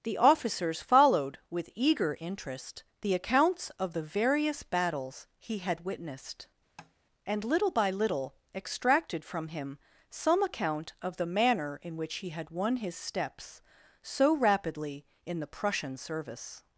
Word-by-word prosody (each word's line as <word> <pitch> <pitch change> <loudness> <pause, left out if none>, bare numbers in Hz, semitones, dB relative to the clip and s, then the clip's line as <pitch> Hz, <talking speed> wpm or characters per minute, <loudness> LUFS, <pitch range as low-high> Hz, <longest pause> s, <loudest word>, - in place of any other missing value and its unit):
The 225 -2 -3
officers 230 - +4
followed 255 - +6
with 170 -1 -4
eager 255 - +2
interest 165 -7 -8 0.2
the 200 -2 +1
accounts 285 - +3
of 190 -3 -5
the 165 -1 -4
various 270 - +1
battles 150 -7 -2
he 220 -3 -6
had 175 -2 -3
witnessed, 150 -8 -8 0.8
and 210 +1 -2
little 345 - +2
by 210 - +2
little 190 -10 -2 0.2
extracted 220 - +1
from 160 -1 -6
him 145 -3 -8 0.3
some 340 +4 +2
account 160 - -2
of 185 0 -6
the 175 -1 -2
manner 200 -7 +2
in 170 -2 -9
which 160 0 -5
he 185 0 -7
had 160 0 -8
won 205 +9 -1
his 190 -9 -5
steps - - -6 0.4
so 280 +2 +3
rapidly 160 - +1 0.2
in 175 -1 -5
the 150 - -6
Prussian 150 -7 -3
service. 155 +3 -8
180 Hz, 145 wpm, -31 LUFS, 160-235 Hz, 0.8 s, followed